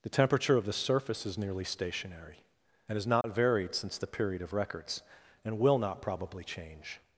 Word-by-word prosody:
The - - -7
temperature 135 0 +5
of 115 - 0
the 105 - -2
surface 130 +2 +1
is 100 -3 -5
nearly 95 -3 -3
stationary, 85 -3 -6 0.5
and 110 - -3
has 105 - -3
not 115 -2 +3
varied 115 -7 +3
since - - -2
the - - -4
period 95 -4 -3
of 90 - -10
records, 100 -1 -3 0.4
and 110 0 -4
will 135 +3 +7
not 100 -5 -3
probably 95 -1 -6
change. 80 -5 -10
105 Hz, 185 wpm, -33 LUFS, 95-120 Hz, 0.5 s, will